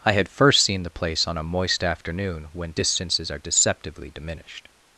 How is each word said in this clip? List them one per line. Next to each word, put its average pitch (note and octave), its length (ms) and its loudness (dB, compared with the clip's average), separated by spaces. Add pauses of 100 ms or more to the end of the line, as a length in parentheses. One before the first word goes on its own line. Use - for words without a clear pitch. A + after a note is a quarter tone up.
I A2 100 4
had G2 160 2
first - 340 6
seen F#2+ 200 -2
the E2+ 60 -6
place - 380 -2
on E2+ 100 -2
a D#2 60 -4
moist F2+ 400 0
afternoon E2+ 680 -4
when E2+ 220 -8
distances F2 560 -2
are D2+ 80 -6
deceptively - 720 0
diminished. D#2 580 -12 (280)